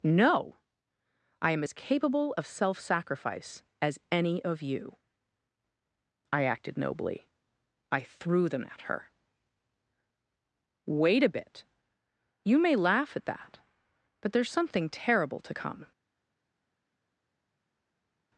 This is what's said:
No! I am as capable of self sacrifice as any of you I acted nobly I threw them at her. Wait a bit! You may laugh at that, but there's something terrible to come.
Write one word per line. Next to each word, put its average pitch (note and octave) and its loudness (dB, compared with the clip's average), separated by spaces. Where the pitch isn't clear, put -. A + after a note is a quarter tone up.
No! G3 4
I E3 2
am D#3 0
as D3 -6
capable D4 0
of E3+ -4
self F#3+ -2
sacrifice C3+ -4
as D3 -2
any E3+ 2
of D#3+ -4
you C3+ -6
I C#3+ 0
acted - -2
nobly - -4
I C3+ -2
threw F3 -2
them C3+ -2
at - -16
her. - -8
Wait E3 4
a A3+ 4
bit! - -10
You B3 6
may E4+ 4
laugh G3+ 2
at - -6
that, - -10
but G#3 -4
there's A#3+ 2
something A#3+ 0
terrible F3 0
to - -12
come. - -8